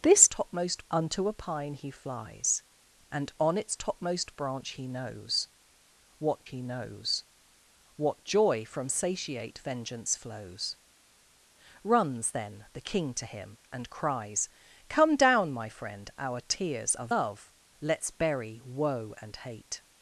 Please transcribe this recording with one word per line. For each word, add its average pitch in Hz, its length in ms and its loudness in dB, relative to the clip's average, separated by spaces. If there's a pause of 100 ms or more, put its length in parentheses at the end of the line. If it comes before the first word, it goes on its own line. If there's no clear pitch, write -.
This 392 240 12
topmost, - 640 -2
unto 165 380 0
a 214 60 0
pine 147 420 -6
he 139 160 -8
flies, 110 720 -4 (480)
And 143 280 -2
on 165 180 4
its - 180 -4
topmost - 600 -4
branch 135 340 -4
he 131 180 -10
knows 120 640 -4 (680)
What - 300 -2
he 127 180 -10
knows 113 640 -4 (680)
What - 300 0
joy 175 400 4
from 135 240 -6
satiate 139 720 -4
vengeance 120 580 -6
flows. 104 580 -10 (1080)
Runs, 170 460 2
then, 104 420 -8
the 123 80 -10
King 160 320 -2
to 117 140 -6
him, 101 320 -12 (120)
and 123 200 -10
cries, 113 580 -4 (400)
"Come 311 260 6
down, 247 380 6
my 113 160 -4
friend, 101 500 -12
our 127 220 -4
tears 139 540 -2
are 120 140 -6
love 120 440 -2 (300)
let's 151 280 -2
bury 120 540 -2
woe 127 560 -2
and 107 160 -14
hate. - 460 -12 (200)